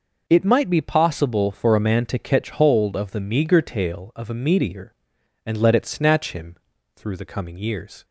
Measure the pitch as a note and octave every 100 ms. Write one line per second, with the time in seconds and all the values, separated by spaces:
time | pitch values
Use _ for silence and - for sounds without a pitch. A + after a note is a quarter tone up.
0 | _ _ _ E3+ F#3+ B3+ A3 E3+ - D#3
1 | E3 - C3+ A2 G2+ - A#2 G#2+ G#2+ A2+
2 | A#2+ B2 - C3+ - - D3+ A#2 G#2 F#2+
3 | G2+ A2 G2 A#2+ D#3+ F3 D#3 A2+ F2+ F2
4 | G2 - A2+ A#2 C#3 F#3 A2 G2 F#2+ _
5 | _ _ _ _ - A2 A2+ A2+ - -
6 | D3+ D#3 - E2+ E2 E2+ _ _ _ _
7 | A2 F#2 F2+ - F2 F2 G#2+ G2+ - -
8 | _